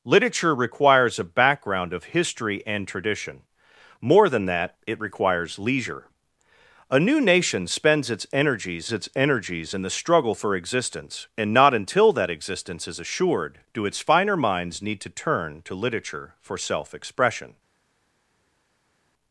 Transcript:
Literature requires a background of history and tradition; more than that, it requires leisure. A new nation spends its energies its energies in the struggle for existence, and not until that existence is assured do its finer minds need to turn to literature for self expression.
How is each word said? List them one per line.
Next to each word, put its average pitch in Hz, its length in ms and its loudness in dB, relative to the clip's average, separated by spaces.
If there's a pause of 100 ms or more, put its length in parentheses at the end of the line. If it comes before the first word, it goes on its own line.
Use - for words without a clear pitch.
Literature 170 520 4
requires 127 640 4
a 107 40 -4
background 95 680 0
of - 220 -10
history 113 500 -2
and 104 220 -4
tradition; 92 560 -6 (580)
more 180 280 6
than 107 180 0
that, 87 280 -2 (120)
it 113 120 -4
requires 92 600 -2
leisure. 104 480 -4 (800)
A 131 100 4
new 269 220 2
nation 175 460 2
spends 151 420 2
its 110 240 -4
energies 110 580 -2
its 107 240 -6
energies 110 580 -2
in 98 80 -4
the 92 80 -4
struggle 143 460 2
for 101 200 -2
existence, 85 720 -6 (120)
and 107 160 -2
not 135 180 6
until 180 400 2
that 101 160 0
existence 87 580 -10
is 85 120 -12
assured 92 600 -4 (120)
do 104 140 -4
its 95 120 -6
finer 190 380 2
minds 90 460 -2
need 104 180 -6
to - 80 -14
turn 85 560 -6
to - 80 -12
literature 95 680 -8
for 95 160 -10
self 80 340 -6
expression. 76 640 -4 (1800)